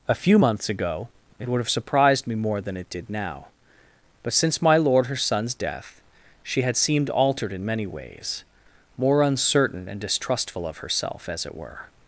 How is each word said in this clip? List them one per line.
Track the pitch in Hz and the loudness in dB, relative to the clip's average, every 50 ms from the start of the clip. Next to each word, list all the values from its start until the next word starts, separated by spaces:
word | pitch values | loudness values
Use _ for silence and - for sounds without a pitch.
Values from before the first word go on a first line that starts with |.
| _ - | _ 0
A | 117 | -2
few | - - 175 208 | 2 6 6 8
months | 214 160 120 107 98 - - | 8 8 6 2 0 -4 -4
ago | 104 92 95 87 80 80 113 120 _ - _ _ _ _ | -2 -2 -2 -2 -2 -4 -8 -10 _ -20 _ _ _ _
it | 113 | -4
would | 123 123 123 | -2 0 0
have | 117 - | 0 0
surprised | - 127 - - - 139 139 139 139 131 - | -2 -2 -2 0 4 6 6 6 6 4 0
me | 123 117 | -4 -4
more | 110 110 107 107 101 | -2 0 0 -2 -2
than | 95 101 95 | -4 -6 -6
it | 92 90 _ | -6 -8 _
did | - 90 82 - | -8 -8 -8 -6
now; | 104 107 101 87 71 71 71 - _ _ _ _ _ _ _ _ _ _ _ _ _ _ - | -6 -6 -6 -6 -8 -10 -14 -20 _ _ _ _ _ _ _ _ _ _ _ _ _ _ -8
but | 120 - | -2 0
since | - 165 160 156 - | 0 0 0 0 2
my | 170 160 156 | 4 4 6
lord | 165 160 139 127 131 127 | 6 6 4 4 4 2
her | 120 139 | 2 -4
son's | 127 - - 120 104 110 120 - | -4 -2 -2 0 -2 -2 -4 -4
death, | _ 98 80 73 64 - - - - _ _ _ - _ - - _ | _ -6 -6 -6 -8 -14 -16 -20 -20 _ _ _ -20 _ -20 -20 _
she | _ - - 135 | _ -4 -2 0
had | 127 127 120 | 0 0 0
seemed | - - - 151 147 147 - | 0 0 2 2 2 2 0
altered | - 117 135 139 139 - 120 98 | 2 2 2 2 2 -2 -4 -6
in | 98 90 98 | -4 -4 -4
many | 107 113 113 107 | -4 -2 -2 -4
ways, | 92 85 73 65 58 50 50 - - - - - _ _ _ _ _ _ _ _ _ _ | -6 -8 -10 -12 -12 -16 -12 -10 -10 -10 -10 -12 _ _ _ _ _ _ _ _ _ _
more | - 127 135 143 147 | 0 2 4 4 4
uncertain | 147 143 139 127 - - - 143 135 - - 90 92 98 | 4 4 2 2 0 2 4 4 4 4 0 -8 -10 -8
and | 104 101 | -8 -8
distrustful | 98 - - - - - 131 - - - - 92 85 | -4 -4 -4 -4 -2 -2 -2 -2 -4 -6 -6 -6 -6
of | 80 80 | -6 -8
herself, | - - - - - - - - - - | -10 -8 -6 -4 -4 -4 -6 -8 -8 -8
as | - 85 82 - | -8 -8 -6 -8
it | - - | -10 -10
were. | - 73 57 - - - - _ _ _ | -12 -12 -12 -14 -16 -18 -18 _ _ _